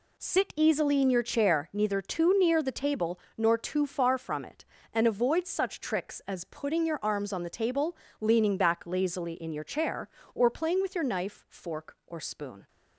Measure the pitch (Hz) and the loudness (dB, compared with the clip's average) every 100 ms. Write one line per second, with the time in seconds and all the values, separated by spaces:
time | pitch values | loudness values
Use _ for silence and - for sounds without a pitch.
0 | _ _ - 370 392 - 311 285 294 285 | _ _ -2 0 0 2 4 4 2 4
1 | 262 247 233 233 208 156 156 208 208 196 | 4 2 0 2 4 4 0 -2 0 0
2 | - - 330 392 339 330 262 - 285 269 | -4 0 2 4 4 2 0 -2 -2 0
3 | 170 180 _ - 220 226 - 302 285 - | -4 -6 _ 0 2 2 0 -2 -2 0
4 | 247 262 - 147 110 - - _ _ 226 | 0 0 -2 -6 -6 -14 -20 _ _ 0
5 | 233 196 247 339 349 - 240 - - 202 | 0 2 2 2 0 -4 -4 -4 -4 -4
6 | - - - 185 - - 285 330 320 311 | -4 -14 -8 -8 -8 -8 -4 0 0 -2
7 | 214 202 202 185 175 - 233 254 311 - | -2 -2 -2 -4 -6 -4 -2 0 -2 -6
8 | - _ 214 233 214 185 180 175 - 180 | -20 _ 2 4 4 2 2 0 -2 -2
9 | 185 180 170 165 165 151 160 294 311 131 | 0 -2 -6 -6 -6 -6 -6 -4 -2 -4
10 | - - - - 240 240 320 370 381 359 | -8 -14 -16 0 0 2 0 0 0 -2
11 | 277 185 190 - _ - 175 156 - _ | -2 -2 -4 -8 _ -14 -8 -8 -8 _
12 | _ 165 - - 139 98 - _ _ | _ -10 -10 -10 -12 -12 -20 _ _